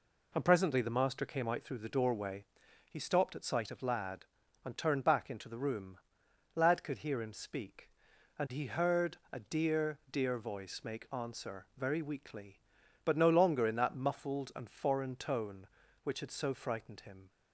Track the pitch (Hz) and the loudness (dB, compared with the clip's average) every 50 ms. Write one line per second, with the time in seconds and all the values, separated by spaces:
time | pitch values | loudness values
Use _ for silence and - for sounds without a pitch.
0 | _ _ _ _ _ _ - 160 139 - 180 165 185 160 127 131 113 113 117 127 | _ _ _ _ _ _ -4 0 6 6 6 6 6 2 2 2 2 2 2 2
1 | 131 135 - - 143 - - 139 120 113 117 - - - 135 113 107 110 - 135 | 2 2 0 -4 -6 -4 -4 -4 -2 0 -2 -2 -4 -6 -8 -6 -6 -2 0 2
2 | 127 127 120 104 101 98 95 101 101 _ _ _ - - - - _ _ - 156 | 2 2 2 0 -2 -4 -6 -8 -12 _ _ _ -20 -20 -20 -20 _ _ -12 -10
3 | - - - 175 196 - - - - - - 120 110 - 127 - 127 123 123 110 | -4 2 4 4 4 2 -2 -10 -6 0 0 0 0 -2 -8 -4 -2 -2 0 0
4 | 98 95 95 92 - _ _ _ _ _ _ _ _ 127 113 - - 160 147 139 | -2 -6 -8 -10 -12 _ _ _ _ _ _ _ _ -10 -8 -2 0 0 0 4
5 | 127 160 147 120 - - 127 107 - 120 113 117 135 143 123 104 95 95 92 - | 4 4 4 4 2 -6 -10 -10 -8 -10 -8 -4 -2 -2 -2 -2 -6 -10 -14 -18
6 | _ _ _ _ _ _ _ _ _ _ _ 160 165 170 180 170 - - 135 - | _ _ _ _ _ _ _ _ _ _ _ 4 6 6 6 4 0 -6 -6 -4
7 | - 151 139 120 113 110 107 - - - - 143 104 95 _ - - - _ _ | -2 -2 -2 -2 -2 -6 -8 -12 -12 -6 -6 -6 -6 -6 _ -20 -20 -20 _ _
8 | _ _ _ _ _ _ _ - 147 - 120 143 147 113 107 151 175 175 175 175 | _ _ _ _ _ _ _ -6 -6 -4 -4 -6 -6 -4 0 0 2 2 4 2
9 | 175 165 - - _ _ - 127 107 _ - - 160 160 156 156 156 156 147 - | 0 0 -4 -10 _ _ -12 -12 -10 _ -2 0 2 2 2 2 0 -2 -4 -8
10 | _ 131 - 147 131 127 127 117 104 117 104 98 98 92 - - - 120 110 113 | _ -6 -2 0 0 0 0 -2 -2 -4 -4 -4 -6 -8 -10 -10 -8 -8 -8 -8
11 | - - 143 127 117 117 113 - - 110 98 95 - _ _ 131 131 131 147 165 | -8 -8 -6 -6 -6 -6 -8 -8 -10 -8 -10 -10 -12 _ _ -4 -2 -2 0 -2
12 | 151 143 151 135 _ - - 110 101 101 95 _ _ _ _ _ _ _ _ _ | -2 -4 -6 -8 _ -12 -12 -12 -12 -12 -18 _ _ _ _ _ _ _ _ _
13 | _ 165 151 151 165 170 165 165 190 180 156 123 117 110 110 117 123 - - 131 | _ 2 4 6 6 8 8 8 8 6 6 4 2 2 4 2 0 0 0 0
14 | 131 143 139 - - 139 139 143 135 127 - 131 123 - - - - 143 135 135 | -2 -2 -2 -2 -6 -4 -4 -4 -4 -6 -8 -12 -12 -12 -10 -2 0 2 2 2
15 | 135 131 127 - - - 139 120 110 101 98 95 95 - _ _ - _ _ _ | 0 -4 -6 -6 -2 -2 0 0 -2 -4 -8 -14 -16 -20 _ _ -20 _ _ _
16 | _ 147 135 - 156 - - - - 139 131 - - 131 113 113 - - 107 95 | _ -6 -4 -4 -8 -10 -6 -4 -2 -2 -2 -2 -2 -4 -4 -4 -4 -12 -16 -16
17 | - 107 95 95 95 95 _ _ _ _ | -16 -18 -18 -18 -20 -20 _ _ _ _